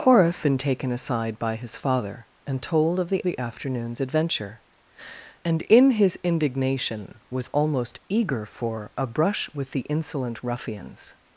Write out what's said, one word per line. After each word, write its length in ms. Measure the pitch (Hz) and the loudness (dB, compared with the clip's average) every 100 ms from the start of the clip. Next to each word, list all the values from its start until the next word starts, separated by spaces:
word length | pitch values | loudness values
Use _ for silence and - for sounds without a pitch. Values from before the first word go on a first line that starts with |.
Horace 420 | 262 247 170 - | 6 6 6 2
been 160 | 147 135 | 0 2
taken 340 | 143 127 127 | 0 -2 -2
aside 480 | 123 - 120 113 110 | -4 -2 -2 -2 -2
by 160 | 113 | -4
his 220 | 110 117 - | -4 -8 -4
father 500 | 135 127 101 113 - _ | 0 0 -2 -10 -16 _
and 160 | - 135 | -6 -6
told 380 | - 160 160 180 | 0 2 2 0
of 100 | 175 | 0
the 160 | 190 | 0
the 180 | 180 - | -2 -2
afternoon's 640 | 120 - 139 123 117 120 | -6 -6 -4 -4 -4 -4
adventure, 640 | 135 151 165 - 101 113 _ _ _ - - - - - | 0 0 0 -2 -6 -10 _ _ _ -20 -18 -18 -20 -6
and 160 | 175 165 | -2 -2
in 280 | - 233 269 | 6 8 8
his 260 | 214 196 - | 6 4 2
indignation 960 | 175 165 147 127 131 135 - 110 98 - _ | 0 2 0 0 0 0 -2 -6 -8 -16 _
was 200 | 127 123 | -6 -2
almost 520 | 147 156 139 120 - _ | 0 2 0 -2 -8 _
eager 380 | 214 196 120 107 | 0 0 -2 -4
for 440 | - 117 113 104 - | -4 -4 -4 -6 -4
"a 80 | |
brush 480 | 127 117 175 208 - | -2 2 0 0 -6
with 200 | 147 135 | -6 -4
the 80 | 139 | -4
insolent 600 | - 156 156 143 123 113 | -2 -2 -2 -4 -4 -4
ruffians." 720 | 123 120 - 104 69 - - - _ | -4 -4 -6 -8 -10 -12 -14 -16 _